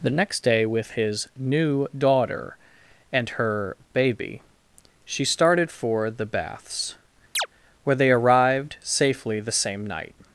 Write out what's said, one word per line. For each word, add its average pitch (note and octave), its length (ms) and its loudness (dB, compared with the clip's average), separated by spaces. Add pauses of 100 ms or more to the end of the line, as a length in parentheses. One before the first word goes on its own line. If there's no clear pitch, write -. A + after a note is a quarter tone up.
The C#3 60 0
next E3 300 -2
day, A2+ 260 2
with A2 280 -4
his G#2+ 340 -2 (100)
"new C#3 580 0
daughter" C3+ 600 0 (560)
and A#2+ 240 0
her G#2+ 400 -2 (160)
baby, B2+ 480 -2 (640)
she - 180 -6
started E3+ 460 2
for A2 400 -2
the A2+ 160 -6
Baths, - 720 -8 (880)
where C3+ 120 2
they C3 140 4
arrived B2+ 720 4
safely C3 580 0
the A2 120 -6
same G#2 340 -4
night. F2+ 300 -8 (180)